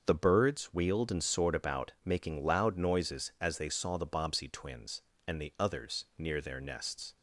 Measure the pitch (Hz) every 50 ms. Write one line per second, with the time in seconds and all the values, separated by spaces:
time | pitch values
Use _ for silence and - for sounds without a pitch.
0 | _ - 87 80 - 92 90 107 123 139 143 139 - - - 85 87 90 98 110
1 | 120 113 95 85 - - - - 85 87 80 78 - 76 69 67 64 - - _
2 | _ 92 90 87 - 85 78 73 71 80 82 92 107 110 95 90 87 90 90 90
3 | 85 - - - - - - _ 87 85 78 - 80 76 - - - 90 90 85
4 | 82 76 - 78 80 80 76 - 69 67 - - - 71 64 60 55 - - -
5 | _ _ _ _ _ - 82 78 76 - _ - 101 101 87 71 - - - -
6 | - _ _ - 80 80 76 73 71 69 65 67 67 69 65 58 - - - -
7 | - - - _